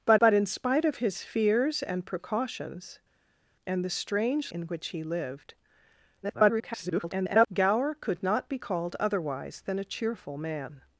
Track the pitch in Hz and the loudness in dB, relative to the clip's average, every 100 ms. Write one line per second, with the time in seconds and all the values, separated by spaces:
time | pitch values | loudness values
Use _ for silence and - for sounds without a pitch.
0 | - 214 226 208 202 - 247 277 311 - | 6 8 8 6 2 -2 0 2 2 0
1 | 233 - - 226 214 220 285 294 - 180 | -2 -2 -6 0 4 4 2 -2 -4 -6
2 | 180 165 - 214 254 - 135 147 - - | -4 -8 -4 -4 -4 -6 -10 -10 -14 -20
3 | _ _ _ _ _ _ - 185 180 - | _ _ _ _ _ _ -4 -2 -2 -4
4 | - 208 233 294 277 170 170 170 - 165 | -2 -2 0 -2 -4 -8 -6 -8 -6 -8
5 | 156 170 135 139 - - _ _ _ _ | -4 -4 -4 -8 -16 -20 _ _ _ _
6 | _ _ 202 - 208 220 - - 180 170 | _ _ -8 4 4 4 -4 -8 -2 -2
7 | 170 190 190 208 254 190 190 220 277 302 | -2 -2 2 4 4 4 4 4 0 -2
8 | - 180 185 220 - 262 - 175 175 - | -4 -2 0 0 -2 -8 -4 -2 -2 -2
9 | 214 196 151 135 143 - - 196 196 - | -2 0 -2 -4 -8 -8 -6 -4 -4 -4
10 | 226 233 - 143 160 151 131 139 _ | -4 -4 -8 -6 -4 -4 -6 -12 _